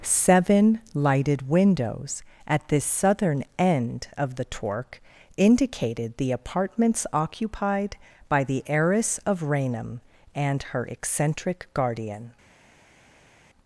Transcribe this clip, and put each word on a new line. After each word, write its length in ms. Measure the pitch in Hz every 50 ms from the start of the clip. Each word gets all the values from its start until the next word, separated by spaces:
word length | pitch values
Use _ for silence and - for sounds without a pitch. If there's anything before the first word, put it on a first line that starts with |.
Seven 760 | - - - - - - 180 185 180 - 202 202 208 220 220 220 - - -
lighted 520 | 147 143 143 135 139 135 147 143 135 135
windows 760 | 131 151 180 196 202 185 156 120 104 - - 135 139 - - - - - - -
at 220 | - 151 147 - -
this 140 | 151 143 -
southern 600 | - - - - 190 208 - 208 170 143 139 - _ _ -
end 480 | 180 185 170 131 117 120 127 127 - - -
of 180 | - 143 131 127
the 100 | 131 123
torque 560 | _ - - - 104 98 113 127 _ - - - - - - - _ -
indicated 800 | - 185 214 240 247 277 254 - - - 113 117 117 117 113 117
the 140 | - 139 127
apartments 760 | 123 120 _ - - 180 196 190 - - 226 233 220 - - - -
occupied 840 | 151 156 160 - - 226 214 - - 202 202 202 196 202 202 - - - - - _ -
by 160 | _ 151 143 135
the 200 | 127 135 131 -
heiress 540 | - 147 151 160 175 196 220 233 - - - -
of 160 | 208 202 175 160
Raynham 580 | 143 147 143 135 127 120 113 117 113 113 120 _ _ _ _ _ - _
and 300 | 143 143 143 139 135 -
her 240 | - - 127 117
eccentric 800 | - 123 _ - - - - 147 151 156 - - - - _ - _ _
guardian. 580 | - 131 123 117 110 113 107 104 104 117 117 - _ _ _ _ _ _ _ _ _ _ _ _ _ _ _ _ _ _ _ _ _ _ _ _ _ _